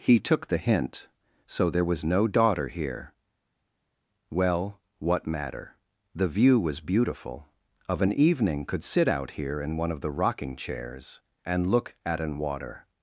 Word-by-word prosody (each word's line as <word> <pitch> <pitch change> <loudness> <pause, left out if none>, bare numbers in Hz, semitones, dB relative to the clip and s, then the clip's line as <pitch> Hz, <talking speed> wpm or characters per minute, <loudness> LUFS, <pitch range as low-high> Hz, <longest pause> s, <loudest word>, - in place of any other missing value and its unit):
He 120 -2 +7
took - - +1
the - - +1
hint. - - 0 0.4
So 90 - +1
there 90 0 +1
was 85 -2 -1
no 90 +7 +3
daughter 105 - +3
here. - - -6 1.2
Well, 90 +3 0 0.2
what 85 +2 0
matter? 75 -5 -6 0.4
The 95 -2 +1
view 120 - +6
was 75 -4 -2
beautiful. 80 - -2 0.4
Of - - -1
an 100 +1 +4
evening 115 - +3
could - - -4
sit - - +3
out 70 -2 -1
here 75 0 -5
in 80 +2 -4
one 85 +1 -1
of 80 -4 -5
the - - -3
rocking 70 -2 -1
chairs 60 0 -9 0.3
and 90 +1 0
look 120 +3 +1
at 85 -1 -2
an 75 -2 -4
water. 70 -2 -6
85 Hz, 160 wpm, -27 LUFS, 75-95 Hz, 1.2 s, He